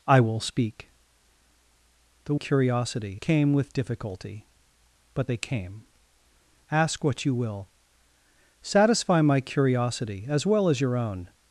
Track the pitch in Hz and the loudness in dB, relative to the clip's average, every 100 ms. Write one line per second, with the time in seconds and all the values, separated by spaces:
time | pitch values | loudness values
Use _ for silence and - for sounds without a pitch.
0 | - 135 113 110 - - 113 - - _ | 6 6 6 0 -4 -2 -4 -6 -20 _
1 | _ _ _ _ _ _ _ _ _ _ | _ _ _ _ _ _ _ _ _ _
2 | _ _ - 147 - 139 127 120 120 127 | _ _ -6 -4 0 0 2 0 -4 -8
3 | 107 95 - 156 143 143 135 - 117 117 | -10 -8 0 2 4 2 0 -4 -4 -6
4 | 110 92 104 104 - _ _ _ _ _ | -8 -10 -14 -16 -20 _ _ _ _ _
5 | _ - 127 117 - 120 92 107 - _ | _ -6 -4 -6 -4 -6 -8 -14 -20 _
6 | _ _ _ _ _ _ _ 151 160 - | _ _ _ _ _ _ _ 0 0 0
7 | 151 120 147 123 117 101 98 _ _ _ | -2 0 -2 -2 -4 -8 -14 _ _ _
8 | _ _ _ _ _ _ - 202 220 233 | _ _ _ _ _ _ 0 4 4 4
9 | - 170 151 139 131 - 135 123 123 - | 2 4 4 2 0 0 2 2 0 -4
10 | 113 98 117 147 185 214 185 127 131 123 | -8 -8 -4 -2 2 2 2 2 0 -2
11 | 113 92 87 _ _ | -4 -6 -12 _ _